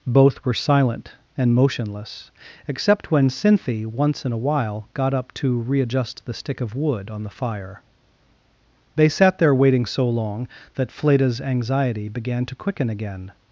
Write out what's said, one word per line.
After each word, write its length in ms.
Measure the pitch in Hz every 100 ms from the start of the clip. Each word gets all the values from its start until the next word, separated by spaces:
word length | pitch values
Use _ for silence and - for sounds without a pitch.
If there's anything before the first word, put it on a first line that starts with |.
| -
Both 360 | 127 135 -
were 80 | 131
silent 600 | 117 - 143 131 - - - _ -
and 180 | 123
motionless, 760 | 120 135 - 110 101 104 - - _ - - -
except 440 | 131 - 208 -
when 180 | 151 135
Cynthy 580 | - 208 208 - 110 113
once 380 | 113 147 147
in 80 | 131
a 60 | 117
while 500 | 127 151 110 104 104
got 200 | - 135
up 180 | 135 -
to 260 | - 135 120
readjust 640 | 117 139 123 131 117 - -
the 80 |
stick 260 | - - -
of 140 | 113
wood 360 | 120 156 110 98
on 140 | 107
the 60 | 107
fire. 520 | - 120 107 95 98 _ _ _ _ _ _ _ _ _ _ _ -
They 120 | 156
sat 300 | - 190 -
there 160 | 156
waiting 320 | 131 135 127 117
so 220 | - 123
long 400 | 117 110 104 123 - -
that 160 | - 127
Fleda's 500 | - 151 139 131 117
anxiety 680 | 139 127 117 135 131 107 104
began 380 | 110 117 123 123
to 100 | -
quicken 340 | - - 123
again. 420 | 107 104 95 95 _ _